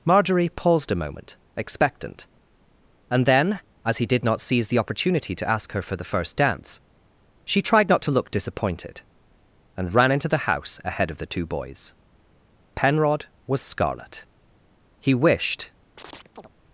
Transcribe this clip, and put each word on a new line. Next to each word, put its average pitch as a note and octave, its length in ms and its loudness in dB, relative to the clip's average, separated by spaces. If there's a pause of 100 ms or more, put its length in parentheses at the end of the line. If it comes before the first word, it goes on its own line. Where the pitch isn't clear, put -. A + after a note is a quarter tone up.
Marjorie F3 460 2
paused E3 420 2
a F2+ 100 0
moment, - 360 -10 (200)
expectant, - 720 -4 (800)
and B2+ 140 2
then, D3 360 4 (260)
as A2+ 120 0
he A#2+ 80 0
did A#2+ 180 2
not A2 180 0
seize A#2 260 0
the A#2+ 100 2
opportunity B2 560 -2
to - 160 -4
ask - 220 -2
her G2 100 -2
for - 140 -6
the F2 80 -10
first - 340 -4
dance, - 440 -2 (640)
she - 180 0
tried F#3 260 4
not F3+ 140 4
to - 80 -2
look B2+ 200 2
disappointed - 720 -4 (720)
and F#2 180 -4
ran B2+ 160 4
into C#3+ 180 0
the - 180 -2
house - 380 -2
ahead F2+ 260 -2
of D2+ 80 -10
the D2+ 80 -6
two F2 200 -4
boys. C#2 480 -4 (800)
Penrod D3+ 520 2 (200)
was C3+ 160 0
scarlet; - 640 -4 (720)
he C3+ 160 2
wished - 560 0 (1040)